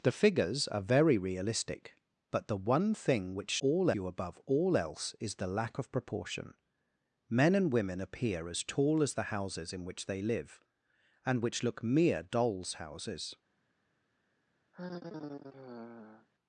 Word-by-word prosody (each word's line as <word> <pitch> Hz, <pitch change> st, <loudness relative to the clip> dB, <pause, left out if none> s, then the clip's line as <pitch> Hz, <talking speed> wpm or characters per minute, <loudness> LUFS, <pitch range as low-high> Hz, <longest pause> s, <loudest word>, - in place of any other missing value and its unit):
The 130 Hz, -, +5 dB
figures 145 Hz, -, +4 dB
are 105 Hz, -, -2 dB
very 130 Hz, +5 st, +6 dB
realistic, 95 Hz, +4 st, -3 dB, 0.4 s
but -, -, -2 dB
the 105 Hz, -, -1 dB
one 130 Hz, -, +3 dB
thing 110 Hz, -, 0 dB
which 100 Hz, -, -2 dB
all 155 Hz, +6 st, +4 dB
you 95 Hz, -3 st, -4 dB
above 90 Hz, -1 st, -8 dB
all 160 Hz, +6 st, +4 dB
else 80 Hz, -4 st, -4 dB
is 110 Hz, -4 st, -5 dB
the 95 Hz, -, -5 dB
lack 110 Hz, +4 st, -3 dB
of -, -, -6 dB
proportion. -, -, -5 dB, 0.7 s
Men 140 Hz, +10 st, +6 dB
and 185 Hz, -8 st, +3 dB
women 95 Hz, -6 st, +1 dB
appear 95 Hz, -3 st, -4 dB
as 85 Hz, -, -2 dB
tall 150 Hz, +2 st, +2 dB
as 140 Hz, -, +2 dB
the -, -, -4 dB
houses 95 Hz, -3 st, -5 dB
in 90 Hz, -2 st, -8 dB
which 90 Hz, -, -8 dB
they 95 Hz, -1 st, -4 dB
live, 115 Hz, +2 st, -3 dB, 0.6 s
and 130 Hz, -3 st, +1 dB
which 120 Hz, -, -1 dB
look 120 Hz, -1 st, -3 dB
mere 155 Hz, +8 st, +4 dB
dolls' 115 Hz, -7 st, -1 dB
houses. -, -, -8 dB
115 Hz, 140 wpm, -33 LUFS, 95-140 Hz, 0.7 s, very